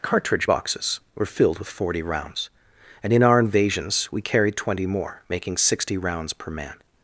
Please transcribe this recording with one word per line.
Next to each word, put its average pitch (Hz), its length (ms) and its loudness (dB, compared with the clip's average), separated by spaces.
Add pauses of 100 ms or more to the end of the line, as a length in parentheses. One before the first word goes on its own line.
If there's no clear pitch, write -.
Cartridge - 460 0
boxes - 560 -2 (140)
were 104 100 -2
filled 87 340 2
with 98 100 -10
forty 87 340 -4
rounds, 80 480 -6 (520)
and 107 120 2
in 120 80 8
our 120 160 8
invasions 101 760 0
we 104 80 -4
carried 104 360 2
twenty 95 280 -4
more, 92 440 -4
making 90 280 -4
sixty - 400 0
rounds 85 360 -4
per - 180 -10
man. 73 240 -10 (300)